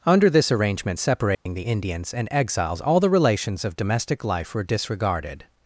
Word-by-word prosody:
Under 190 +4 +6
this 155 -3 +5
arrangement 100 -5 -1
separating 100 -8 -1
the 90 - -7
Indians 95 -6 -4
and 120 -3 -4
Exiles 95 - -1
all 160 +6 +4
the 200 - +4
relations 115 - +2
of 95 -6 -5
domestic 115 +8 -2
life 90 -6 -4
were 105 -3 -3
disregarded. 95 - -3
105 Hz, 170 wpm, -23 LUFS, 90-135 Hz, -, Under